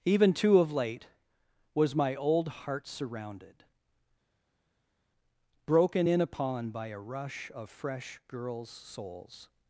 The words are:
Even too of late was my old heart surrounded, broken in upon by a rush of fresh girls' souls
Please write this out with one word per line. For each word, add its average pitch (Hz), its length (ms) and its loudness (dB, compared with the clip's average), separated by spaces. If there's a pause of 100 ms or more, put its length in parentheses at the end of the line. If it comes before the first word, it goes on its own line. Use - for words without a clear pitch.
Even 196 280 6
too 208 260 6
of 156 140 2
late 120 340 -4 (680)
was 151 180 4
my 139 220 2
old 156 320 0
heart 143 400 -8
surrounded, 107 760 -12 (2000)
broken 170 420 4
in 175 140 4
upon 131 480 -2
by 110 180 -8
a 104 120 -10
rush 131 540 -10
of 113 160 -12
fresh - 600 -10
girls' 120 400 -8
souls - 800 -16 (200)